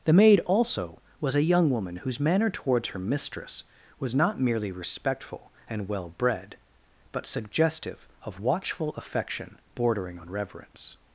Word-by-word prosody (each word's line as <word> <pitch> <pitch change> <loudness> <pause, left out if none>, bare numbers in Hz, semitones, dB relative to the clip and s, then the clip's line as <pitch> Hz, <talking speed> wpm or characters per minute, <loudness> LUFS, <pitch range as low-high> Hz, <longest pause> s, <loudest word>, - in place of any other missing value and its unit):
The 155 - +6
maid 205 +2 +10
also 175 - +1 0.2
was 140 -2 0
a 145 - +5
young 175 -1 +5
woman 95 -9 -2
whose 125 +6 -4
manner 190 +10 +3
towards 125 -9 0
her - - -8
mistress 115 +10 -2 0.3
was 130 -2 -2
not 165 +8 +3
merely 115 -6 +1
respectful 90 -1 -4 0.2
and 105 -3 -5
well 90 -5 -5
bred, 125 +1 -1 0.6
but - - -5
suggestive 160 +9 -1
of 100 -4 -10
watchful 155 - -1
affection - - -5 0.2
bordering 100 -7 -1
on 85 0 -15
reverence. 100 +1 -8
125 Hz, 145 wpm, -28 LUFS, 100-160 Hz, 0.6 s, maid